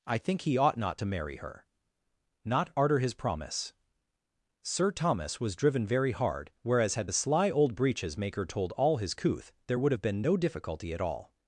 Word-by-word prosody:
"I 115 - +1
think 185 +9 -2
he 145 -5 +1
ought 135 -2 +4
not 110 - -3
to 100 -2 -3
marry 75 -6 -5
her." - - -13 0.8
"Not - - +1
arter 145 0 +5
his 125 -2 0
promise?" 75 -8 -4 0.9
Sir 190 +4 +1
Thomas 170 -7 -1
was 105 -6 -3
driven 135 -6 +3
very 130 +3 +2
hard, - - -3
whereas 115 -4 +3
had 105 -2 -3
the 100 -3 +2
sly 155 +8 +3
old 145 -5 +3
breeches 125 - 0
maker 100 -1 -4
told 90 +1 -4
all 155 +1 +3
his 100 -5 -3
couth, - - -2
there 125 -1 0
would 140 +1 +3
have 130 - 0
been 105 -3 -1
no 165 - +3
difficulty 85 - -4
at 85 - -6
all. - - -4
120 Hz, 195 wpm, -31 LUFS, 100-145 Hz, 0.9 s, arter